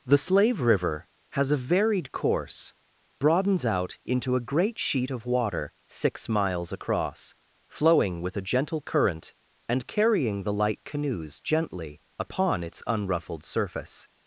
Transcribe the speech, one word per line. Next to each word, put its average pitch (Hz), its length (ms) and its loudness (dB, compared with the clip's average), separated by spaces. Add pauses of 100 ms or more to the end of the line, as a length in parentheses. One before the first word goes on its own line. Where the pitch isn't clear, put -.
The 131 140 6
Slave 196 440 4
river 90 460 2 (260)
has 139 180 0
a 147 60 2
varied 180 540 0
course: - 640 -2 (460)
broadens 180 460 2
out 92 400 -2
into 127 280 0
a 127 60 2
great 165 380 -2
sheet 127 320 -2
of 123 160 -6
water 104 480 0 (120)
six - 440 -2
miles 95 420 0
across, 90 640 -4 (340)
flowing 120 540 2
with 92 160 -2
a 98 40 -2
gentle 147 380 -2
current 101 540 -2 (340)
and 123 180 -2
carrying 151 580 0
the 104 100 0
light 107 320 -2
canoes 113 560 -4
gently 87 580 -4 (180)
upon 117 460 0
its - 220 -6
unruffled 92 580 -2
surface. - 640 -4 (180)